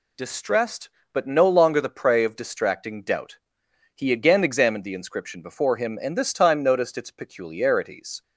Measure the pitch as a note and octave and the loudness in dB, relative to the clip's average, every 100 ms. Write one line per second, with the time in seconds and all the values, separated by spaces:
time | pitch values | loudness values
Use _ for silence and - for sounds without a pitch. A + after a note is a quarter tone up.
0 | _ - B2+ - - G#3 A#3 - - _ | _ -14 -12 -10 0 0 0 -6 -18 _
1 | _ C3+ C3 C#3+ F#3 F3+ D#3+ D3+ C3 - | _ -6 0 4 6 6 4 4 -2 -2
2 | C3+ A#2 A2+ A2+ A#2 - G#2 F2+ A2+ G#2+ | 2 4 2 -4 -14 -2 -2 -2 -8 -10
3 | G2 F2 - - _ _ _ _ _ _ | -4 -4 -4 -20 _ _ _ _ _ _
4 | C3+ A#2 D3 G3 E3+ A#2+ A#2+ G#2 F#2+ F#2 | -2 2 4 4 2 2 0 0 -8 -10
5 | F2+ G2 - F#2 E2+ - C#3 A2+ A#2 A2 | -8 -10 -10 -16 -16 -4 -2 -2 -4 -6
6 | C#3 F3+ C4+ - F3 D3+ C3+ B2+ A#2+ - | -6 -4 -6 2 2 4 2 2 -2 -8
7 | - _ C3 - E2+ E2 C3 A2+ G2+ - | -14 _ -18 -14 -12 -2 0 0 -2 -14
8 | - - _ | -16 -18 _